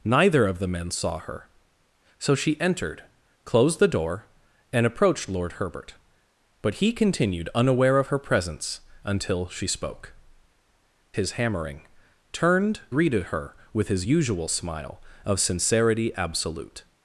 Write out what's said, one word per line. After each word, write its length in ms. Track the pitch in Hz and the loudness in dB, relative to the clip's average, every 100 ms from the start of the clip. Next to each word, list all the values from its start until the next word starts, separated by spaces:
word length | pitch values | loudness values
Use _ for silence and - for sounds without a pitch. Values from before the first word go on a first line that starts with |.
Neither 420 | 110 131 190 156 | 2 4 6 6
of 140 | 101 90 | 2 0
the 80 | 95 | -4
men 240 | 87 87 | -4 -4
saw 280 | - 87 82 | -4 -4 -4
her. 300 | - - - _ _ _ _ _ _ _ | -10 -14 -16 _ _ _ _ _ _ _
So 180 | - | 0
she 240 | 139 - 147 | 2 2 0
entered, 440 | 175 175 82 - - _ _ _ | 0 -2 -4 -8 -18 _ _ _
closed 340 | - 117 143 170 | 2 4 4 4
the 80 | 202 | 2
door, 380 | 120 80 92 - _ _ _ _ | 2 -2 -6 -10 _ _ _ _
and 120 | 120 | 0
approached 420 | 117 - 202 160 - | 0 4 2 2 -4
lord 240 | 92 87 | -4 -4
Herbert, 420 | - 92 - - - _ _ _ _ _ _ | -6 -8 -8 -16 -20 _ _ _ _ _ _
but 140 | 110 | -4
he 180 | - 208 | 2 0
continued 560 | 233 208 - 110 87 82 | 2 0 2 0 0 -2
unaware 460 | 117 127 127 131 135 | 2 2 4 4 4
of 80 | 131 | 2
her 120 | 113 | -4
presence 640 | - 117 87 76 - - - - | 0 0 0 -8 -10 -12 -16 -12
until 440 | - 101 - 92 90 | -4 -4 -2 -4 -4
she 180 | - 92 | -6 -6
spoke. 460 | - 73 - - - - - _ _ _ _ _ _ _ | -4 -6 -10 -18 -20 -20 -20 _ _ _ _ _ _ _
His 200 | - 92 | -4 -4
hammering, 540 | - 117 95 78 71 - - _ _ _ | -2 -2 -2 -6 -10 -18 -20 _ _ _
turned, 480 | - 165 185 208 208 - | 0 2 4 2 -2 -2
greeted 340 | 131 165 110 | 0 2 0
her 320 | - 82 71 - - | -2 -6 -6 -16 -6
with 140 | 110 101 | -2 0
his 180 | 95 | -2
usual 440 | 92 165 127 90 80 | 2 2 2 -2 -2
smile 540 | - 87 78 69 - - - - | -4 -6 -8 -10 -16 -20 -10 -2
of 140 | 95 | 0
sincerity 720 | - 90 - 113 113 110 113 | 0 0 2 2 2 2 -2
absolute. 720 | - 87 80 - 80 60 - _ _ | -4 -6 -4 -6 -8 -12 -18 _ _